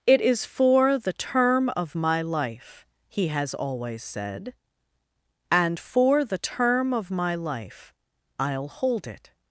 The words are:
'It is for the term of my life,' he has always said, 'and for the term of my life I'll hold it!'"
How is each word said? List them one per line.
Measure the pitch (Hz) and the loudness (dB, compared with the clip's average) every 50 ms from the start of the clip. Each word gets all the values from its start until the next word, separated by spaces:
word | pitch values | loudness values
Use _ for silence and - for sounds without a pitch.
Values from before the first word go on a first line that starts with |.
| _ | _
'It | - 262 262 | 6 6 6
is | - 254 247 - - | 6 2 2 0 -4
for | - - - 262 254 262 262 262 269 277 | -12 -2 2 4 4 6 6 4 4 2
the | 262 - 190 180 | 0 -2 -4 -6
term | - - - - 254 247 247 254 262 262 254 | -4 -10 -2 2 2 4 4 2 2 0 0
of | - - 175 151 - | -2 -4 -6 -4 -4
my | 165 160 160 160 165 | -2 0 0 0 0
life,' | 160 165 160 156 139 117 117 123 - - - - _ _ _ _ _ _ | 0 -2 -2 -2 -2 -4 -6 -10 -16 -20 -20 -20 _ _ _ _ _ _
he | - 208 190 160 | -4 -2 -2 -2
has | 147 147 147 135 | 0 -2 -4 -4
always | - - 139 139 135 120 120 120 117 110 | -4 -6 -4 -4 -4 -4 -6 -6 -8 -8
said, | - - - 110 101 101 98 101 190 247 - _ _ _ _ _ _ _ _ _ _ _ _ _ _ _ _ _ _ _ | -12 -10 -8 -6 -6 -6 -6 -8 -10 -12 -14 _ _ _ _ _ _ _ _ _ _ _ _ _ _ _ _ _ _ _
'and | 175 180 175 170 170 - | 2 2 2 2 -2 -4
for | - - - 254 254 262 277 294 285 | -8 -2 2 2 4 4 4 2 2
the | 220 196 | -2 -4
term | 175 - - - - 247 240 247 254 262 262 254 | -6 -6 -10 -4 -2 0 0 2 0 0 -2 -2
of | 233 196 180 | -4 -4 -4
my | 185 180 175 175 170 | -4 -2 -2 -2 -4
life | 170 165 160 135 117 107 - - - - - _ _ _ _ _ _ _ _ _ - | -4 -4 -6 -6 -6 -8 -12 -16 -20 -20 -20 _ _ _ _ _ _ _ _ _ -4
I'll | 131 143 135 135 139 | -4 -2 -2 -4 -6
hold | 139 - - - 262 240 214 - | -8 -6 -2 -2 0 0 -2 -4
it!'" | 123 104 - _ - _ _ _ _ | -10 -14 -14 _ -20 _ _ _ _